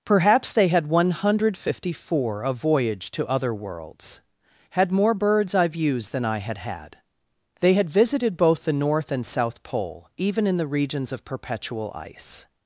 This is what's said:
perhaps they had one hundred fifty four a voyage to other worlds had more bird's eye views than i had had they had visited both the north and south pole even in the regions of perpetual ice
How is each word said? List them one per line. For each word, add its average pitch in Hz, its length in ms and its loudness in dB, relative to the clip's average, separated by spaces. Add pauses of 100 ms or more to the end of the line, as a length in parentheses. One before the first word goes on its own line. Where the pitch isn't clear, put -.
perhaps 208 500 4
they 196 160 4
had 160 200 2
one 170 220 4
hundred 208 440 0
fifty - 480 -6
four 117 380 -2
a 131 120 -2
voyage 123 580 0
to 143 160 -4
other 127 260 0
worlds 90 680 -12 (500)
had 185 200 2
more 202 220 2
bird's 208 400 0
eye 180 140 4
views 151 400 0
than 123 180 -4
i 110 140 -2
had 104 180 -6
had 90 400 -10 (640)
they 185 160 4
had 190 120 2
visited 226 480 2
both 165 300 2
the 156 80 0
north 147 380 0
and 127 120 -2
south 117 380 -4
pole 85 560 -6
even 202 300 0
in 185 100 2
the 165 80 0
regions 139 460 -2
of 123 120 -8
perpetual 113 680 -6
ice - 540 -16 (180)